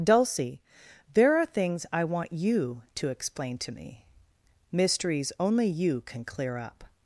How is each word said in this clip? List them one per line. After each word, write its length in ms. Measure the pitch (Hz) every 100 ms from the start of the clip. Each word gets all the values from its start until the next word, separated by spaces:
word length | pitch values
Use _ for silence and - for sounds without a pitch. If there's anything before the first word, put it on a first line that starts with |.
"Dulcie, 580 | 170 226 254 - 123 135 _ - - - _
there 240 | 208 262 320
are 80 |
things 400 | 330 214 180 175 -
I 120 | 165
want 260 | 165 170 165
you 500 | 165 190 233 127 120 -
to 140 | - 147
explain 480 | 127 - - 127 123
to 120 | -
me, 340 | 117 - - _ _ _ _ _ _ _
mysteries 600 | 170 185 - 180 147 139 -
only 280 | 185 233 220
you 340 | 160 180 127
can 220 | - 120
clear 340 | 120 - 127 120
up. 260 | 113 _ - _